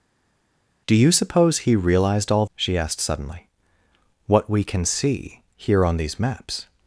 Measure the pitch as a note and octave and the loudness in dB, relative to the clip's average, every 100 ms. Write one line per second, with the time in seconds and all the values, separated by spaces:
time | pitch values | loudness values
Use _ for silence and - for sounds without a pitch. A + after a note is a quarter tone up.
0 | _ _ _ _ _ _ _ _ - A2 | _ _ _ _ _ _ _ _ 0 4
1 | C3+ F3 - F3 E3+ D#3 - A2 F2 F2+ | 4 2 0 2 2 2 0 2 2 2
2 | G2 G#2 - G#2 G#2 - - F2+ D#2+ - | 2 0 0 0 0 -4 -4 -4 -4 -6
3 | - D2+ C#2+ E2 _ _ _ _ _ _ | -6 -6 -8 -12 _ _ _ _ _ _
4 | _ _ - G#2+ - G#2 G2 F#2 E2+ - | _ _ 0 0 2 -2 -2 -4 -4 -2
5 | C#3+ A2+ - - _ _ - G2+ F2+ E2 | -4 -4 -10 -20 _ _ 0 2 2 0
6 | D#2 - A#2+ A#2 - - - _ | -4 -4 -6 -6 -12 -12 -14 _